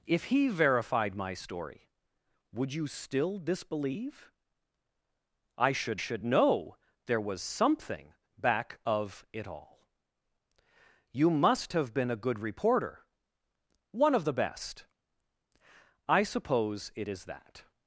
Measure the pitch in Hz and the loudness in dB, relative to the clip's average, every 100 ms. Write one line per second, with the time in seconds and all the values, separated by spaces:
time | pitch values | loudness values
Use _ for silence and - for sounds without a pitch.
0 | - 170 - 269 277 170 151 123 - 123 | 0 -2 2 2 2 4 4 4 2 0
1 | 104 98 95 92 - 87 78 - _ _ | 0 -2 -6 -6 -8 -8 -8 -12 _ _
2 | _ _ _ _ _ 110 135 151 147 - | _ _ _ _ _ -6 -4 -4 -6 -8
3 | - 135 165 202 156 180 - 156 139 180 | -4 0 0 -2 -4 -4 -4 -4 -4 -4
4 | 262 - - _ _ _ _ _ _ _ | -8 -12 -20 _ _ _ _ _ _ _
5 | _ _ _ _ _ - 127 135 - 101 | _ _ _ _ _ 0 0 0 -4 -6
6 | - 113 117 135 277 117 78 - _ _ | -6 -6 2 4 4 2 -4 -16 _ _
7 | - 113 101 95 - - 254 311 - 85 | -2 -2 -2 -6 -8 2 2 2 -4 -10
8 | 73 _ _ - 127 110 - - - 107 | -10 _ _ -2 0 0 -4 -6 0 0
9 | 104 - - 110 101 76 - _ _ _ | -2 -10 -12 -12 -10 -12 -14 _ _ _
10 | _ _ _ _ _ _ _ _ _ _ | _ _ _ _ _ _ _ _ _ _
11 | _ 123 160 156 175 247 - 175 131 123 | _ 2 4 6 6 4 0 -2 0 0
12 | 123 117 123 113 110 - 214 247 127 - | 0 0 -2 -2 -4 -2 2 2 -2 -10
13 | _ _ _ _ _ _ _ _ _ 220 | _ _ _ _ _ _ _ _ _ 2
14 | 302 254 151 123 95 - - - - _ | 4 4 2 0 -2 -4 -14 -14 -20 _
15 | _ _ _ _ _ _ _ - _ _ | _ _ _ _ _ _ _ -20 _ _
16 | - 170 208 240 - 123 107 104 - - | 2 4 4 -4 0 2 2 -2 -8 -8
17 | 104 95 - 69 - - _ _ | -6 -6 -8 -14 -14 -20 _ _